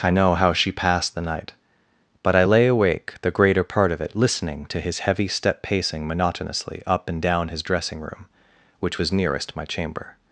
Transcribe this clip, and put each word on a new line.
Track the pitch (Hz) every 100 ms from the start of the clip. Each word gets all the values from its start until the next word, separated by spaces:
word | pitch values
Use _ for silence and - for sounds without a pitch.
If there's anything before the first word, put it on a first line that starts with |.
I | 92
know | 92 95
how | 87 92
she | 85 98
passed | - 92 87 -
the | -
night, | 82 80 - _ _ _ _ _ _ _
but | 98
I | 92
lay | 92 107 123
awake | 120 95 80 - -
the | 95
greater | 85 98 95
part | 90 107 95
of | 82
it | 78 107
listening | 113 - 85 73 73
to | 87
his | 87 82
heavy | - 95 98
step | - 101 -
pacing | - 98 - 78 78
monotonously | 82 87 - 82 - - 87 -
up | 92 -
and | 82
down | 87 87 85
his | 80
dressing | - 90 - 80
room, | 78 - 95 _ _ _ _ _
which | 90 -
was | 78
nearest | 95 90 69 - 80
my |
chamber. | 78 - 80 78 - _ _